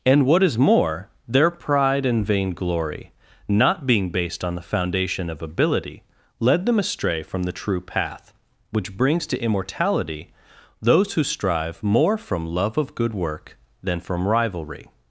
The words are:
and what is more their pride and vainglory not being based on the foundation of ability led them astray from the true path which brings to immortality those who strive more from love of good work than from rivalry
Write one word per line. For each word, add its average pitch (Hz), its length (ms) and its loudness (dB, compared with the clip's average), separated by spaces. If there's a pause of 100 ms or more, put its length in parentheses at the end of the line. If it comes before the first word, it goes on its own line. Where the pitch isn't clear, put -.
and 135 200 6
what 160 160 6
is 147 160 2
more 110 520 2 (180)
their 143 240 4
pride 139 540 0
and 117 200 2
vainglory 90 840 -2 (360)
not 135 380 2
being 104 240 2
based 87 340 -4
on 87 120 -2
the 87 60 -6
foundation 92 680 -2
of 80 120 -8
ability 85 640 -2 (360)
led 147 260 2
them 233 140 2
astray 85 420 -2
from 90 220 -4
the 90 80 -2
true 90 300 -4
path - 520 -6 (380)
which 98 260 -4
brings 143 300 0
to - 140 -2
immortality 104 920 -2 (480)
those 143 320 2
who 156 100 0
strive 85 600 -4
more 135 340 2
from 82 300 -4
love 90 300 -2
of 151 180 -4
good 117 180 -2
work 82 440 -6 (260)
than 90 160 -2
from 90 280 -2
rivalry 92 600 -2 (240)